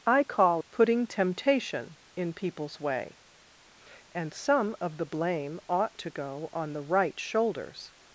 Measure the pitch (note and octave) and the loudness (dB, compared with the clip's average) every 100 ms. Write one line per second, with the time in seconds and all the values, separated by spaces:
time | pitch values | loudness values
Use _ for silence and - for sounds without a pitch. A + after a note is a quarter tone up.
0 | - C4 C#4+ - F#3 E3 - - A3+ A#3 | 4 4 4 4 6 4 -2 4 4 4
1 | A#3+ - F#3 F#3 C#4 C4+ - C3+ A#2 D#3 | 0 2 0 2 2 2 0 -8 -8 -16
2 | - - F3 E3 F#3 - D3 - C#3+ B2+ | -12 -6 -6 -4 -6 -4 -10 -4 -2 -2
3 | - - - - - - - - - - | -4 -14 -20 -20 -20 -20 -20 -20 -20 -20
4 | - F3 D#3 - - C#4 G#3 A3 F3 D#3 | -10 -6 -6 -4 2 2 2 -4 -6 -4
5 | D#3 D#3 E3+ E3+ C#3+ E3+ - F3+ A3 - | -6 -2 0 -2 -4 -10 -2 0 0 -4
6 | E3+ - C#3 C#3 D#3+ E3 D3+ D3 C#3+ F#3 | -10 -8 -8 -8 -8 -6 -6 -6 0 0
7 | F3 - - A3 A3+ D3 D#2 - - - | 0 -4 -2 0 0 -2 -10 -14 -20 -20
8 | - | -20